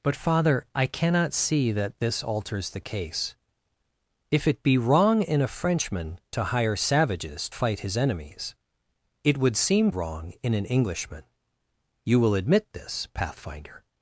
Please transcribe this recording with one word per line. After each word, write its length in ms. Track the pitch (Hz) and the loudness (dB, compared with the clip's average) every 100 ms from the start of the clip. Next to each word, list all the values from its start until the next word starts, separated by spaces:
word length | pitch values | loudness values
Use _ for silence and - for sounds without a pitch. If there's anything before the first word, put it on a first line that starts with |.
"But, 120 | 143 | -4
father, 500 | 139 - 165 160 131 - | -2 0 2 4 2 0
I 140 | - 131 | -4 -2
cannot 460 | - 165 175 165 | 0 0 2 0
see 380 | - - 156 123 | -2 0 2 2
that 280 | 104 101 - | 0 -2 -2
this 240 | 113 - | -2 -2
alters 480 | 117 107 - 101 92 | -4 -4 -4 -6 -4
the 80 | 98 | -8
case. 560 | - 107 82 - - - _ _ _ _ _ _ _ _ _ | -6 -6 -6 -6 -8 -10 _ _ _ _ _ _ _ _ _
If 160 | 151 156 | 0 2
it 160 | - | 0
be 160 | 143 131 | 2 2
wrong 440 | 117 151 208 226 | 4 4 4 2
in 200 | 196 151 | 2 0
a 60 | 131 | 0
Frenchman 720 | - 180 175 - 90 80 85 _ | -2 -2 -2 -2 -4 -6 -10 _
to 140 | - | -4
hire 320 | 98 123 113 104 | -2 0 0 0
savages 760 | - 143 151 90 78 87 - | 0 2 2 -2 -6 -10 -10
fight 300 | - 120 104 | -4 -4 -2
his 160 | 101 104 | -4 0
enemies, 600 | 135 90 71 - - - _ _ _ _ _ _ | 0 -2 -8 -12 -14 -14 _ _ _ _ _ _
it 140 | 147 135 | 0 2
would 180 | 131 113 | 2 2
seem 360 | - 202 220 | 2 4 4
wrong 440 | 92 82 80 85 - | 0 -4 -6 -10 -6
in 120 | 123 | -2
an 100 | 107 | 0
Englishman. 580 | 101 127 110 82 - 76 _ _ _ _ _ _ _ _ | 2 2 2 -2 -8 -14 _ _ _ _ _ _ _ _
You 140 | - 123 | 2 4
will 160 | 113 | 4
admit 380 | 101 95 202 - | 2 2 2 0
this, 340 | - - - - | -16 -10 -10 -8
Pathfinder?" 720 | - 80 - 80 73 73 - _ _ | -6 -6 -6 -14 -14 -16 -20 _ _